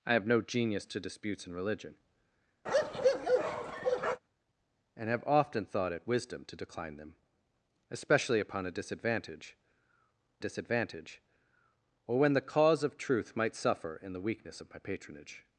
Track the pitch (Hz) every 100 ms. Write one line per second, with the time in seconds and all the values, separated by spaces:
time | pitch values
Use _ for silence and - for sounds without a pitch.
0 | - 117 101 120 101 123 117 101 - 107
1 | 90 - 107 95 - 87 98 101 80 -
2 | _ _ _ _ _ _ - 554 - -
3 | 508 285 311 508 - - - - 508 494
4 | - 523 _ _ _ _ _ _ _ -
5 | 110 120 - 147 139 113 92 104 92 85
6 | - 120 - 76 67 80 92 - 80 73
7 | 76 - _ _ _ _ _ _ _ 120
8 | - 143 - 113 95 98 92 87 - 95
9 | 113 110 - 78 - _ _ _ _ _
10 | _ _ _ _ 101 - 87 117 107 82
11 | - - _ _ _ _ _ _ _ _
12 | - 123 147 139 - 151 156 156 139 -
13 | - 120 - - 113 - 127 104 82 78
14 | 98 90 101 107 82 - - - - 95
15 | - 73 73 - _